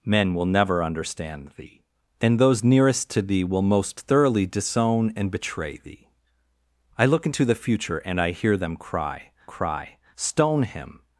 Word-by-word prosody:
Men 105 -3 +2
will 90 0 -2
never 95 -2 +2
understand 80 -2 -7
thee, - - -20 0.4
and 115 0 +3
those 130 -4 +4
nearest 130 +1 +4
to 110 - +1
thee 95 -2 -1
will 95 +1 -1
most 100 0 0
thoroughly 135 -9 +3
disown 110 +3 0
and 100 -1 -3
betray - - -6
thee; - - -21 0.9
I - - +5
look 160 +5 +2
into 145 -2 +1
the 120 -2 +2
future, 110 -8 -3
and 90 -1 -5
I 85 0 +1
hear 105 +4 0
them 85 -3 -6
cry - - -6 0.2
cry, - - -6 0.2
"Stone 155 -3 +1
him!" 105 - -13
100 Hz, 160 wpm, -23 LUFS, 90-120 Hz, 0.9 s, I